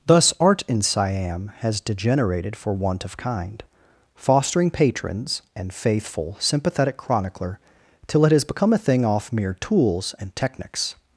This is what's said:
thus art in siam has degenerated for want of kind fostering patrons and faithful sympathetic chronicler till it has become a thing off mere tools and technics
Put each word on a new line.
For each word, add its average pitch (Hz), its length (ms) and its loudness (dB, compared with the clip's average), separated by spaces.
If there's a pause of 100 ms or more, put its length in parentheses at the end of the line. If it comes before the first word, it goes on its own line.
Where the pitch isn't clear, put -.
thus 170 320 6
art 190 280 4
in 113 140 0
siam 98 760 -2
has 110 200 -2
degenerated 104 760 0
for - 180 -4
want 95 320 -2
of - 120 -12
kind 107 460 -6 (520)
fostering 165 560 2
patrons 117 720 -2 (140)
and 95 180 -8
faithful 98 680 -2
sympathetic - 580 -2
chronicler 95 640 -4 (480)
till 156 180 4
it 151 60 4
has 151 120 4
become 220 300 0
a 214 40 2
thing 127 260 2
off 104 300 0
mere 98 260 -2
tools 107 600 0
and 98 160 -10
technics - 600 -6 (200)